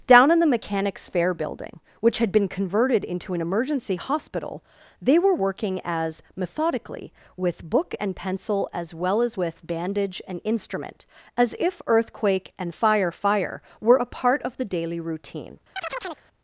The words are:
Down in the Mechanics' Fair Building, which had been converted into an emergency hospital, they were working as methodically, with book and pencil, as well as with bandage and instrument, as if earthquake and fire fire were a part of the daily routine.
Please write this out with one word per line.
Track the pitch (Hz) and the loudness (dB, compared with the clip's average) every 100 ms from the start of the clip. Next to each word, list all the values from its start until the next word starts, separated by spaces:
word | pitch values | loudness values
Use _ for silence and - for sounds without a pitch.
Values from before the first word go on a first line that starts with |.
| - | 10
Down | 247 277 | 8 10
in | 330 | 4
the | 330 | 4
Mechanics' | 240 - 202 202 - - | 2 -2 -2 -2 -4 -4
Fair | 180 175 | 0 0
Building, | 170 151 - - - _ _ | 0 -6 -6 -12 -14 _ _
which | 226 - | 0 2
had | 233 | 2
been | 208 202 | 2 0
converted | - 190 202 254 226 | -2 -2 2 2 2
into | - 180 - | -2 -6 -4
an | 175 | -4
emergency | 170 196 254 285 - 180 | 0 -2 -2 -4 -4 -6
hospital, | - 302 - 175 - - _ _ - _ | -2 -4 -2 -6 -8 -12 _ _ -20 _
they | 180 320 | 2 4
were | 392 | 4
working | 320 196 190 202 185 | 2 0 -2 -4 -4
as | - 165 165 160 _ - | -4 -2 -2 -6 _ -8
methodically, | 185 - 320 262 - - - _ - - | -6 -2 -2 -2 -6 -12 -12 _ -20 -2
with | 180 - | -2 -2
book | 170 226 349 - | 0 0 0 -6
and | 208 185 | -6 -4
pencil, | 185 190 - 202 190 | -4 -4 -2 -2 -2
as | 175 165 | -4 -8
well | 165 180 208 | -4 0 2
as | 240 202 | 0 0
with | 170 - - | -4 -4 -6
bandage | 165 180 202 196 180 - | -4 -2 -2 -2 -6 -8
and | 180 | -6
instrument, | 208 226 - 180 - - - - - - | -2 -2 -2 -6 -8 -14 -20 -20 -8 0
as | 240 - | 0 2
if | 359 - - | -2 -2 2
earthquake | 226 226 - 208 190 - - | 2 2 -2 0 0 -4 -8
and | 175 | -8
fire | - 220 214 180 | 0 2 2 0
fire | - 202 208 175 - - - | 0 0 0 -2 -6 -16 -2
were | 220 254 | 4 4
a | |
part | 240 - 247 269 | 4 0 2 2
of | 262 - | -2 -6
the | |
daily | 233 170 165 170 | -4 -2 -2 -4
routine. | 165 160 - 156 101 - _ 762 659 523 359 311 _ _ | -4 -6 -8 -10 -10 -16 _ -10 -8 -8 -8 -12 _ _